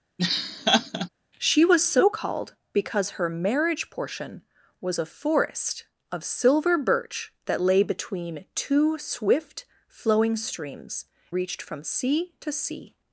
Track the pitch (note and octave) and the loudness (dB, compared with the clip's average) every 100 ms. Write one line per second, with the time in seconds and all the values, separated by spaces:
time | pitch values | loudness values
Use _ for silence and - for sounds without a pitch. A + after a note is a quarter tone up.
0 | _ - F3+ - - - G#3+ A3 - - | _ -4 -2 -2 -6 -4 2 2 2 -8
1 | F3+ _ _ _ - D4+ F4 E4+ - B3+ | -8 _ _ _ 2 4 6 6 6 4
2 | G4 - - - - _ _ G3+ G3+ G#3 | 4 2 -4 -4 -6 _ _ -2 0 -2
3 | F#3+ - E3+ E3 F#3 C4 E4 D#4+ - - | -2 -4 -4 0 0 0 -2 -4 -8 -8
4 | C3+ - C#3+ F#3 _ _ _ _ F3+ F3 | -8 -8 -10 -12 _ _ _ _ -4 -4
5 | D#3 - D4 D#4 - - - - - _ | -6 -6 0 2 2 -4 -8 -10 -14 _
6 | _ E3+ - - B3 D4+ E4+ E4+ G#3+ C#3+ | _ -8 -8 2 4 4 2 2 2 0
7 | - - - _ - F3 F3+ F#3+ G3+ - | 0 -12 -12 _ -4 0 4 4 4 -2
8 | - F3+ E3+ D#3 - - - C#4+ D4+ D#4 | -4 -6 -6 -8 -8 -10 0 2 2 0
9 | - - G#3 C#4 - - - _ _ - | -8 -2 2 2 2 -16 -16 _ _ -4
10 | A3 G#3+ A3+ A3 - - D3 G#2 C2 - | 2 4 2 0 -4 -8 -10 -10 -12 -12
11 | - _ _ F3+ F3+ - - C#3+ D#3 - | -14 _ _ -4 -4 -8 -10 -10 -8 -4
12 | B3+ D4+ F4+ _ - C#4 - D3+ F3 _ | -2 -2 -4 _ -8 -6 -8 -10 -12 _
13 | _ | _